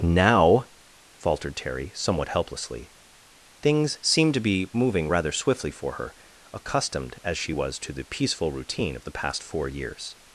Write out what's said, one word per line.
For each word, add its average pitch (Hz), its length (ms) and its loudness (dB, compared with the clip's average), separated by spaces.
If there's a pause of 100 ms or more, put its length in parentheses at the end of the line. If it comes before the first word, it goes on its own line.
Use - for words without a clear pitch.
"Now?" 92 600 6 (520)
faltered 76 400 -2
Terry, 65 360 -8
somewhat 80 360 -2
helplessly. - 600 -4 (680)
Things 151 400 2
seemed 160 320 4
to 135 80 2
be 98 320 2
moving 107 380 2
rather 82 240 2
swiftly - 400 -2
for 69 220 -6
her, - 200 -10 (400)
accustomed 80 720 -6
as 87 120 -2
she - 160 -6
was 69 300 -4
to - 140 -12
the 67 100 -10
peaceful 85 480 -2
routine 67 460 -6
of - 80 -16
the - 120 -10
past - 240 -6
four 73 280 -6
years. 67 460 -10 (180)